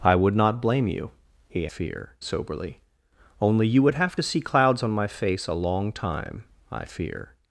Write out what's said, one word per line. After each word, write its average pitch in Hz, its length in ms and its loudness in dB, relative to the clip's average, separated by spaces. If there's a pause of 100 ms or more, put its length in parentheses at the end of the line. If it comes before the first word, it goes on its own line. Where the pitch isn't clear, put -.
"I 92 120 6
would 95 200 4
not 110 260 2
blame 117 260 0
you," 90 240 -6 (360)
he 82 200 -4
fear - 580 -8
soberly; - 560 -8 (640)
"only 110 260 4
you 127 160 6
would 143 120 4
have 180 200 -2
to 175 60 0
see 156 200 -2
clouds 131 420 2
on 110 80 0
my 104 160 0
face 95 400 -2
a 85 60 -2
long 92 380 0
time, - 520 -6 (280)
I - 140 -8
fear." - 480 -8 (160)